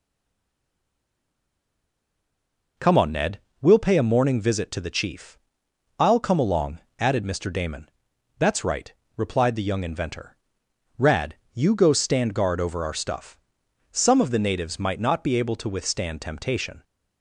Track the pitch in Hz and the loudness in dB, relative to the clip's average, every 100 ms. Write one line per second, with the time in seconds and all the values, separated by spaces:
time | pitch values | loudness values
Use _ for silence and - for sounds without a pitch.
0 | _ _ _ _ _ _ _ _ _ _ | _ _ _ _ _ _ _ _ _ _
1 | _ _ _ _ _ _ _ _ _ _ | _ _ _ _ _ _ _ _ _ _
2 | _ _ _ _ _ _ _ _ 170 160 | _ _ _ _ _ _ _ _ 4 4
3 | 80 76 80 98 _ _ 139 220 196 180 | 2 -2 -4 -6 _ _ 4 4 4 2
4 | 117 117 139 123 107 104 92 - 85 - | 4 2 2 0 0 -2 -4 -8 -6 -6
5 | 98 - - _ _ _ _ _ _ - | -6 -10 -20 _ _ _ _ _ _ 0
6 | 165 233 - 175 110 85 73 78 _ _ | 2 4 2 2 2 0 -2 -8 _ _
7 | 120 131 95 98 101 90 85 73 - _ | 0 0 -2 -6 -4 -4 -4 -8 -16 _
8 | _ _ _ _ 180 - 95 73 - _ | _ _ _ _ 0 0 -4 -4 -8 _
9 | _ - 110 135 123 110 101 98 85 80 | _ -8 -2 2 2 0 -2 -2 -4 -6
10 | 80 - - _ _ _ _ _ _ - | -6 -8 -18 _ _ _ _ _ _ 0
11 | 139 107 76 - _ 117 160 220 175 135 | 2 2 -2 -12 _ 0 0 6 4 4
12 | - 135 117 101 95 87 87 85 80 76 | 0 0 0 0 0 0 -2 -4 -6 -6
13 | - - - _ _ _ _ _ _ - | -8 -8 -12 _ _ _ _ _ _ -2
14 | - 262 160 117 104 92 82 - 95 92 | 2 4 4 2 0 -2 -4 -4 -4 -2
15 | 117 143 - 120 117 110 113 95 - - | -2 -2 0 0 0 -4 -4 -6 -6 -4
16 | 87 78 - 76 - 120 - - _ _ | -6 -6 -10 -8 -4 -4 -6 -12 _ _
17 | _ _ | _ _